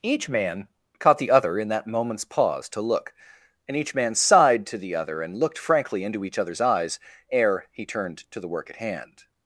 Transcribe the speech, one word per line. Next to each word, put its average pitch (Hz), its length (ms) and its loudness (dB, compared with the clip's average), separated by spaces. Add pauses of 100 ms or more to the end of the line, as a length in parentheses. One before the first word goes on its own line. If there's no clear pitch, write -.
Each 233 240 -2
man 98 400 -4 (320)
caught 147 180 6
the 117 140 0
other 101 280 4
in 107 100 -4
that 110 180 -4
moment's 113 380 -4
pause 76 440 0
to 107 120 -6
look, 110 320 -2 (540)
and 139 100 -6
each 147 160 -6
man 117 220 -2
sighed 135 520 6
to 113 100 -8
the 92 180 -6
other 80 260 -4
and 85 160 -8
looked 151 200 -2
frankly 135 460 0
into 104 220 -6
each 92 140 -4
other's 85 220 -4
eyes 98 380 0 (320)
ere 107 400 0
he 110 140 -12
turned 92 460 -8
to - 80 -12
the 90 80 -10
work 82 220 -8
at - 80 -18
hand. 98 460 -10 (220)